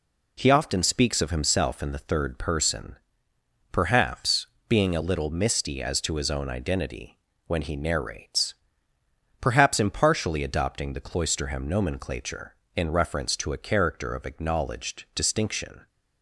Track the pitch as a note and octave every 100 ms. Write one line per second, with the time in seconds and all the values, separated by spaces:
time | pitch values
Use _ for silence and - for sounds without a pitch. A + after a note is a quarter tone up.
0 | _ _ _ - B2+ C#3 - F#2+ - -
1 | B2 - E2+ E2 C#2 G2 C#2 - D2 C#2
2 | - E2 C#2 B1+ - D#2+ - A1+ - -
3 | _ _ _ _ _ _ _ - F2 B2
4 | A2+ - - - - _ _ A2 F#2+ E2
5 | E2 E2 D2+ E2 A2 - - C#2 B1 C#2
6 | - D#2 C#2 C#2+ C2+ B1 B1 F#2+ C#2 A#1+
7 | - _ _ _ _ E2 D2 D2 D#2 E2
8 | A1 - - - - - _ _ _ _
9 | _ _ _ _ B2+ B2 C#3+ - G2+ -
10 | D3+ D#3+ F#2 D#2 C2+ D#2 C2+ - C#2 C#2
11 | - F2+ D#2+ - C#2 C2+ C#2 G2 F2+ C2+
12 | - B1 - - - _ _ - E2 E2+
13 | E2 D2 B1+ - - C#2 - G#2 E2+ -
14 | B1 B1 C#2 - D#2+ D#2+ C2+ A1+ - -
15 | - - D2+ - G#2+ - - G1+ - _
16 | _ _